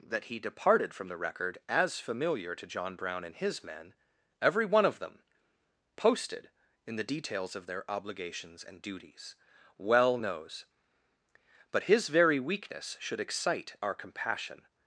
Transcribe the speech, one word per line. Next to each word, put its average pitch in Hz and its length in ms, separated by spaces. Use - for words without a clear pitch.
That 110 220
he 117 140
departed 110 540
from 95 140
the 87 100
record, 87 420
as 151 300
familiar 117 560
to - 100
John 92 300
Brown 90 280
and 85 120
his 185 280
men, 82 300
every 180 240
one 208 200
of 156 140
them" - 220
posted" - 540
in 113 80
the 107 80
details 107 520
of 92 120
their 92 220
obligations 92 760
and 90 200
duties, 90 540
well 123 400
knows; 87 500
but - 120
his 208 240
very 156 300
weakness 175 600
should - 180
excite - 640
our 101 120
compassion. - 760